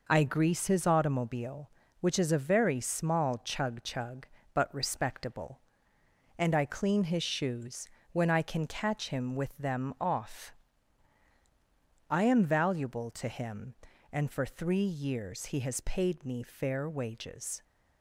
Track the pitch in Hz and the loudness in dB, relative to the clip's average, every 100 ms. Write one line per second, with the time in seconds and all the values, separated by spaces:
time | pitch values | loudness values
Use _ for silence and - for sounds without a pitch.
0 | - 156 143 156 160 175 - 190 175 160 | 4 4 4 4 2 2 2 2 4 4
1 | 151 135 120 123 120 139 143 _ _ _ | 4 0 -2 -6 -8 -10 -14 _ _ _
2 | 180 185 160 156 135 202 220 127 - - | 0 2 2 2 4 4 4 2 -2 -2
3 | 160 165 143 123 - - 131 120 - - | 0 2 2 0 -4 -2 -2 -2 -6 -6
4 | 117 131 - - _ - - 139 - - | -6 -10 -16 -20 _ 0 0 -2 -4 0
5 | 135 - 123 110 80 - _ _ _ _ | -2 -2 -8 -8 -12 -14 _ _ _ _
6 | _ _ _ - 170 160 143 - 196 208 | _ _ _ -2 2 2 0 0 2 2
7 | 170 170 - - 135 120 117 - - - | 2 0 0 -2 -2 -2 -8 -12 -14 -18
8 | _ 175 170 165 160 165 156 - 214 214 | _ 0 4 2 2 -2 -2 -2 -2 -2
9 | - 135 123 131 139 - 139 127 131 - | -4 -4 -2 -2 -4 -4 -2 -2 -4 -4
10 | 180 139 107 - - - _ _ _ _ | -2 -2 -4 -14 -16 -20 _ _ _ _
11 | _ _ _ _ _ _ _ _ _ _ | _ _ _ _ _ _ _ _ _ _
12 | _ 156 226 254 165 151 175 175 135 120 | _ 2 6 6 6 4 4 2 -2 -4
13 | 117 - 117 - 117 107 127 - - _ | -6 -6 -6 -4 -6 -6 -10 -14 -20 _
14 | _ 147 147 - 127 - 165 190 202 156 | _ -4 -2 -2 -4 -4 0 0 0 -2
15 | 143 123 98 - - 151 131 - - - | -2 -2 -4 -10 -4 -2 -2 -2 -2 2
16 | 185 170 131 123 120 - 139 131 151 147 | 0 -2 -6 -6 -8 -6 -4 -2 -4 -4
17 | 117 113 - - - - _ _ _ _ | -6 -6 -12 -10 -10 -10 _ _ _ _